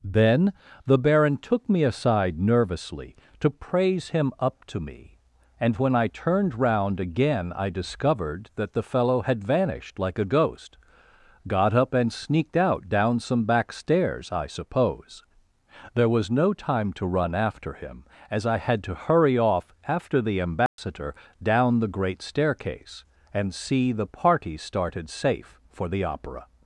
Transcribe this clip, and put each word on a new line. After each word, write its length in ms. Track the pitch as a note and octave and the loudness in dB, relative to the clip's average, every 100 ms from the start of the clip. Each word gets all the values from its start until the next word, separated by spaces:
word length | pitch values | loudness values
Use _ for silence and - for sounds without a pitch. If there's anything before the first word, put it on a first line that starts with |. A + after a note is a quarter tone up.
Then 500 | G2 G2+ A2 B2+ G3 - - - | 0 4 6 6 2 -2 -20 -12
the 120 | - C3+ | 2 4
Baron 400 | C#3+ D3+ D3+ C#3+ | 6 4 4 0
took 300 | - A#3+ - | 0 -2 2
me 140 | F#3 | 2
aside 560 | C#3 - B2+ A2 F#2 D#2+ | 2 2 2 2 2 0
nervously 760 | G2+ A#2+ G#2 E2+ - D2 B1+ - _ - | 2 4 2 -4 -8 -12 -14 -18 _ -2
to 100 | D3 | -2
praise 600 | - - F3+ F#3+ F#3 - | -2 -4 0 2 0 -2
him 220 | E3 C#3 - | 0 0 0
up 260 | C3 _ | -4 _
to 140 | - G#2 | -10 -8
me, 400 | E2 A#1+ - _ _ _ _ _ | -8 -12 -20 _ _ _ _ _
and 180 | A#2 A2 | 0 2
when 180 | C3 | 2
I 120 | B2 A2+ | 2 0
turned 480 | - - F#3+ G3 | -2 0 0 0
round 440 | A2+ B2 A2 G2 F#2+ | 0 2 2 0 -2
again 540 | F#2 E2+ C#3+ B2 F2 | -4 0 0 0 -4
I 160 | - G2 | -4 -4
discovered 800 | F2+ F2+ - C#3 B2+ D#2+ E2 A2 | -4 -8 -2 -2 0 -4 -6 -10
that 180 | - G#2 | -8 -4
the 100 | A#2 | -4
fellow 380 | - B2+ B2 B2+ | -2 0 2 0
had 220 | A2 A#2 | -2 -4
vanished 560 | G2 D#3 F#3+ C#2+ - - | 0 0 0 -4 -10 -6
like 180 | F#2 F2+ | -4 -2
a 80 | |
ghost. 520 | G2 C#3+ D#3 - - - _ - _ _ - _ G2 | 0 2 0 -2 -20 -20 _ -20 _ _ -20 _ -2
Got 260 | G2 G#2 | 2 4
up 200 | A#2 C3 | 4 2
and 180 | C3 A#2 | 2 0
sneaked 460 | - - D3+ D#3 E3 | -2 0 0 0 0
out 320 | F#3 F#2+ F#2 | 0 0 0
down 300 | G2+ A2 A#2+ | 0 2 0
some 260 | - B2 | 0 -2
back 260 | A2 A#2 - | 2 0 0
stairs, 600 | - - E3+ C#3 B1 - | -10 0 0 0 -4 -6
I 160 | F2 D2+ | -6 -6
suppose. 760 | - D#2+ C3 A#2+ C2+ - - _ _ _ _ _ - - | -10 -4 0 0 -2 -14 -20 _ _ _ _ _ -20 -6
There 140 | A#2+ A#2 | 0 2
was 220 | A#2 F#2+ | 2 2
no 220 | B2 F3+ | 2 2
time 400 | G3+ - B2 G#2 | 0 -2 -2 -2
to 120 | - | -4
run 280 | F#2+ F2+ E2+ | -2 0 0
after 400 | F2 A2 - - | 0 -2 -4 -12
him, 320 | - C#2 B1+ - - - | -10 -14 -16 -20 -20 -6
as 160 | G#2+ | -4
I 120 | A2+ A2 | -2 -2
had 260 | - A2+ | 0 -2
to 100 | - | -2
hurry 420 | - - E3 D3+ B2 | -8 2 4 4 4
off 360 | A2+ F2+ - _ - | 4 2 -2 _ -6
after 340 | E3+ - C#3 | -6 0 -2
the 200 | A2 F#2+ | 0 -2
Ambassador 720 | F2+ D#2+ B2 - - - D2 - - _ | -2 0 -2 -2 -10 -8 -10 -10 -20 _
down 380 | - A2+ B2+ A#2+ | 0 2 4 2
the 80 | A2 | 0
great 340 | F#2+ F#2+ F#2 | -2 -2 -4
staircase, 840 | - - D3+ C3 F#2+ C2+ - - _ _ _ | -6 -2 -2 -2 -8 -10 -14 -20 _ _ _
and 220 | G2+ G2 | -4 -4
see 360 | - - C3+ B2+ | -6 -2 0 0
the 160 | A2 G#2 | -2 -6
party 500 | - F3 E3+ F2 D2+ | 0 2 2 -2 -10
started 520 | - G2+ F2 F#2 D#2 | -6 -4 -4 -6 -10
safe 500 | - C#3 F2+ - - _ | -2 -2 -2 -8 -20 _
for 180 | - F2+ | -8 -4
the 160 | G2 | -2
opera. 420 | F2 C#2+ C#2+ B1+ - _ | -4 -6 -10 -14 -16 _